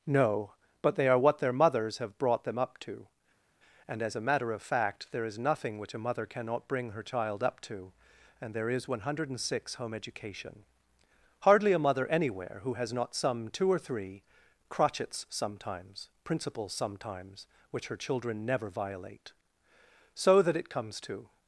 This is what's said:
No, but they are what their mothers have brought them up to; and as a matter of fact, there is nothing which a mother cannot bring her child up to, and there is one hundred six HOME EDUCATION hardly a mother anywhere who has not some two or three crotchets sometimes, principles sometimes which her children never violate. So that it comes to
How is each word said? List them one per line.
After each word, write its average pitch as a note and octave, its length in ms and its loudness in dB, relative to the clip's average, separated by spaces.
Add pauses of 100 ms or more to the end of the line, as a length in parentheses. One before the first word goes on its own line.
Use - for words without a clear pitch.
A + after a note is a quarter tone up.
No, A2 460 4 (280)
but D3 140 4
they C#3 120 4
are B2+ 120 8
what D3 200 6
their B2+ 140 2
mothers B2 460 2
have A2 180 -8
brought A#2+ 260 2
them A2+ 140 -4
up B2+ 220 -4
to; A2 280 -12 (800)
and A2+ 160 -4
as A2 120 -2
a A#2 60 -2
matter B2+ 300 2
of G#2+ 100 -4
fact, A2+ 500 -2
there A#2 140 -4
is G#2+ 140 -8
nothing B2 400 -2
which G#2 160 -10
a A#2 40 -6
mother A2+ 280 -4
cannot A#2 400 -6
bring B2 240 -4
her A2+ 100 -10
child A2 420 -2
up - 180 -2
to, F#2+ 320 -12 (460)
and A2+ 140 -8
there A2+ 160 -2
is B2 180 -2
one B2 140 -4
hundred C#3 400 -4
six - 340 -4
HOME A2+ 200 -6
EDUCATION - 680 -12 (800)
hardly G3+ 280 8
a F3 80 6
mother C3 300 4
anywhere G#2+ 540 0
who B2+ 100 -2
has A2+ 200 -4
not A#2+ 220 -2
some A#2 320 0
two F#3+ 240 0
or F3+ 80 2
three G2+ 440 -6 (460)
crotchets - 600 0
sometimes, G2+ 800 -6 (160)
principles A#2+ 480 -4
sometimes G2 720 -6 (240)
which - 160 -4
her B2 80 -4
children A2+ 500 -4
never A#2+ 240 0
violate. G2 640 -8 (840)
So F#3+ 280 8
that E3 160 2
it - 120 -6
comes A2 320 -6
to G#2+ 280 -10 (180)